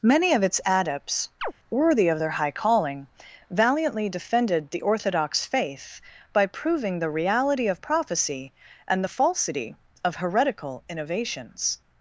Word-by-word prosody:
Many 310 +9 +6
of 240 - +4
its 190 -1 +3
adepts, 190 -7 0 0.4
worthy 295 - +4
of 160 -1 +1
their 160 0 -2
high 150 -1 0
calling, 150 -10 +1 0.4
valiantly 225 - +2
defended 180 -5 0
the 175 - -5
orthodox 195 -8 +1
faith 140 - -3 0.4
by 205 -1 +6
proving 210 - -2
the 165 -1 -1
reality 235 - +1
of 185 -3 -2
prophecy 160 - -1 0.4
and 190 0 +1
the 190 - -3
falsity 325 +7 0 0.3
of 180 -3 0
heretical 180 - -1
innovations. 165 - -3
190 Hz, 130 wpm, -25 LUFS, 160-245 Hz, 0.4 s, Many